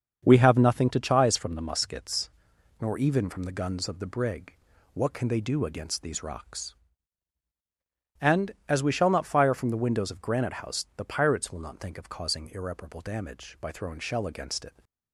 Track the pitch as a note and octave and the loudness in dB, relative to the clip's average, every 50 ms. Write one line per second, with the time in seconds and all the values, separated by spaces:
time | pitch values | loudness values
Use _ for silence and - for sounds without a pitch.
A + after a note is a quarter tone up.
0 | _ _ _ _ - - B2+ B2 B2 C3 A#2 B2+ B2 B2 A#2+ - C3 B2 - B2+ | _ _ _ _ 8 8 10 10 10 8 8 8 6 4 4 4 0 0 0 -2
1 | - - B2+ C3 C3 A#2 - - - E2+ E2 D#2+ E2 D#2+ D2+ - - - - B1+ | 0 2 4 4 4 4 2 0 -4 -8 -6 -6 -6 -6 -4 -4 -4 -6 -8 -12
2 | _ - - - - - _ _ _ _ _ _ _ _ _ _ A#2 A2 G#2 - | _ -8 -6 -6 -8 -8 _ _ _ _ _ _ _ _ _ _ -4 -4 -2 0
3 | C3 D3 C#3 C3 G#2 F#2 - F#2 F2+ F2+ F#2 G2+ F#2 F#2 F#2 F2+ - - E2+ F2 | 0 2 2 2 0 0 -4 -6 -6 -6 -4 -4 -4 -4 -4 -4 -4 -6 -6 -8
4 | G2+ F#2 - A#2+ B2 A#2 F#2 D#2 E2 - _ _ _ _ _ _ _ _ _ - | -10 -8 -4 -4 -4 -4 -4 -8 -12 -20 _ _ _ _ _ _ _ _ _ -2
5 | A#2+ C#3+ - - B2+ A#2+ A#2+ A2+ G#2+ A#2 C#3 D3+ A#2+ D#2+ D#2 D#2+ D#2+ E2 - - | -2 -2 -2 -4 -2 -2 -2 -2 -2 -2 -2 -2 -2 -4 -6 -8 -8 -8 -8 -8
6 | - E2 D2+ - - D#2 C2 - - - - - - - - _ _ _ _ _ | -8 -8 -8 -8 -8 -8 -10 -10 -14 -14 -14 -14 -14 -14 -16 _ _ _ _ _
7 | _ _ _ _ _ _ _ _ _ _ _ _ _ _ _ _ _ _ _ _ | _ _ _ _ _ _ _ _ _ _ _ _ _ _ _ _ _ _ _ _
8 | _ _ _ _ C#3 D3 D#3+ F#3 G3 F#3+ - _ _ - D3 C3+ C#3 D3 C3+ - | _ _ _ _ 4 4 4 4 2 -4 -8 _ _ 0 0 2 2 0 2 4
9 | F3+ F#3 F#3+ E3 D#3 - - D3 C#3 C#3 B2+ - - A#2+ A2+ A2+ A#2+ B2 A#2 A2 | 4 4 4 2 0 2 4 4 6 6 4 2 0 -2 0 0 0 0 0 0
10 | G2 F#2 F2+ - - - A2+ B2+ B2+ F#2+ - - - - - - - _ _ - | -2 -4 -6 -8 -4 -2 0 0 0 -2 -4 -8 -10 -8 -8 -8 -8 _ _ -10
11 | G#2 - - - D3 D3+ C3 F2 - - F#2+ E2+ D#2+ D#2 - - - F#2 E2+ - | -10 -6 -2 0 2 2 2 0 -2 -8 -10 -10 -10 -10 -12 -10 -12 -12 -10 -12
12 | - - - - E2+ D#2 - - D#2+ - - G2 F2+ F2+ F2 - - D#2+ - D#2+ | -14 -14 -12 -8 -6 -6 -4 -6 -8 -12 -10 -8 -6 -6 -8 -8 -12 -14 -14 -12
13 | - G2+ G#2 A2 G2 C#2+ B1 - - - - _ - D#2+ - - G2+ F2 D#2+ D#2 | -8 -6 -6 -6 -6 -8 -12 -14 -18 -20 -14 _ -10 -10 -8 -8 -8 -8 -8 -8
14 | - - A#2+ A#2 G#2 E2+ D2 - C#2 C2 - - - - _ _ _ _ _ _ | -8 -4 -4 -4 -4 -4 -6 -8 -10 -8 -8 -8 -10 -12 _ _ _ _ _ _
15 | _ _ | _ _